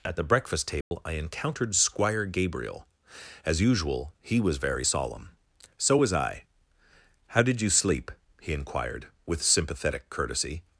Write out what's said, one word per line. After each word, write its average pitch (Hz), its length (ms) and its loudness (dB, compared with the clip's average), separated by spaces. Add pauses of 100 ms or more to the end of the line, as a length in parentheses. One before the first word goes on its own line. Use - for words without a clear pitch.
At 87 140 -4
the 90 80 -2
breakfast - 420 2
table - 380 -6
I 80 100 -6
encountered 98 640 -4
Squire 107 480 0
Gabriel. 87 640 -4 (580)
As 80 160 2
usual 78 640 2
he 117 180 0
was 90 160 2
very 65 300 -2
solemn, 64 460 -2 (460)
so - 200 4
was 139 180 6
I. 62 320 0 (840)
"How 117 140 4
did 120 200 2
you 104 80 2
sleep?" 87 420 2 (300)
he - 100 -6
inquired, 62 540 -6 (180)
with 80 180 -4
sympathetic - 680 0
courtesy. 67 540 -4 (160)